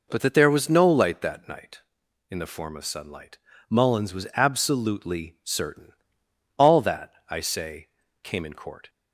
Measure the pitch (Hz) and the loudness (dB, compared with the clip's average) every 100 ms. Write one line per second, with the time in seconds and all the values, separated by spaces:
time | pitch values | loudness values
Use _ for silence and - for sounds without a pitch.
0 | _ 131 131 156 147 147 131 160 180 147 | _ -2 2 4 6 4 2 4 6 4
1 | 90 85 82 76 - 76 - - _ _ | 2 0 -8 -8 -16 -16 -16 -20 _ _
2 | _ _ _ 92 78 - 80 76 - 78 | _ _ _ -10 -10 -10 -12 -10 -10 -10
3 | 76 73 - - _ _ _ 113 127 113 | -12 -20 -20 -20 _ _ _ 4 4 2
4 | 104 92 98 - 139 127 - 135 110 101 | -2 -8 -6 0 0 0 -2 -2 -2 -4
5 | 85 87 82 _ - - 76 - - _ | -6 -8 -8 _ -10 -6 -6 -10 -20 _
6 | _ _ _ _ _ - 143 160 98 78 | _ _ _ _ _ 4 6 6 2 -4
7 | 76 _ _ 82 - - 80 76 _ _ | -10 _ _ -8 -6 -8 -8 -14 _ _
8 | _ _ - 95 80 73 - 67 - _ | _ _ -10 -8 -8 -12 -16 -18 -20 _
9 | _ | _